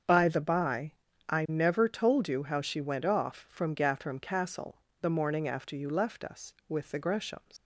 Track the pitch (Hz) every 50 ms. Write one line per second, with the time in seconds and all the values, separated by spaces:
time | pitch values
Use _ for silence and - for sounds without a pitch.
0 | _ - 175 175 175 170 165 165 151 170 165 180 175 143 123 113 147 156 _ _
1 | _ _ _ _ _ - 156 160 160 156 160 156 160 170 170 220 226 226 - -
2 | 226 226 269 285 190 - 135 131 143 139 156 143 135 - - 156 139 143 143 131
3 | 135 180 214 185 123 131 - - - _ - - 180 156 151 - 147 139 135 135
4 | - 151 131 135 - - 190 185 180 175 - - - - - _ _ _ _ _
5 | - 170 165 160 151 147 151 156 156 139 127 135 - - 151 139 143 143 151 180
6 | 214 233 - - - - - - - - _ _ _ _ 156 156 - - - 147
7 | 143 170 196 214 - - - - _ _ - - -